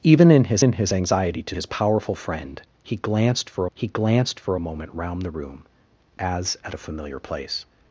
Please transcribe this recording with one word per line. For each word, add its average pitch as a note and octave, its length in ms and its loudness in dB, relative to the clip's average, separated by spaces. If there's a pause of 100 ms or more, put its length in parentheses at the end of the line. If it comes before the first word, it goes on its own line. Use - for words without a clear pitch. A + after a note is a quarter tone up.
Even E3 280 10
in C#3 140 8
his G#2+ 180 2
in B2+ 140 4
his G2 180 0
anxiety F#2 500 0
to - 140 -10
his E2 120 -8
powerful G#2 500 -2
friend, - 460 -10 (200)
he - 140 -6
glanced A2 540 0
for F#2 240 -4
he - 140 -6
glanced A2+ 520 0
for F#2+ 160 -2
a F2+ 40 -2
moment D#2+ 360 -8
round F2 280 -6
the F2+ 80 -4
room, C#2+ 340 -12 (540)
as F2+ 460 -4
at - 80 -10
a - 60 -10
familiar D2 400 -10
place. - 480 -10 (240)